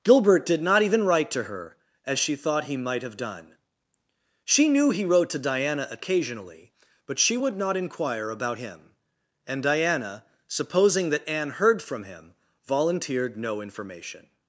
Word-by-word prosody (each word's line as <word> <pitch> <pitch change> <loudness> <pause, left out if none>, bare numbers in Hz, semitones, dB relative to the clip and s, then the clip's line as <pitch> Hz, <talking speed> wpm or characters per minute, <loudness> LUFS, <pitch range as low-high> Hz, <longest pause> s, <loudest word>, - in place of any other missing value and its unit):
Gilbert 205 -6 +7
did 170 -2 +1
not 195 +5 +5
even 215 +1 +3
write 170 -5 +2
to - - -2
her, 90 -6 -12 0.3
as 135 0 -2
she 145 +2 +1
thought 150 +1 -2
he 145 -2 -6
might 125 -1 -4
have 120 -5 -11
done. 95 -10 -10 0.9
She 295 +2 +5
knew 285 -1 +4
he 210 -6 -1
wrote 175 -1 +3
to 150 - -4
Diana 140 +1 -2
occasionally, 120 - -5 0.3
but - - -7
she 230 - +5
would 260 -4 -2
not 195 -1 -2
inquire 120 -11 -4
about 120 +1 -5
him; 100 -10 -14 0.5
and 135 0 -5
Diana, 145 -8 0 0.2
supposing 185 -2 +2
that 150 +1 -2
Anne 155 -2 -3
heard 220 +6 +3
from 105 - -9
him, 85 -3 -19 0.3
volunteered 135 -5 -2
no 110 -2 -5
information. 100 -4 -13
145 Hz, 160 wpm, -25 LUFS, 115-185 Hz, 0.9 s, Gilbert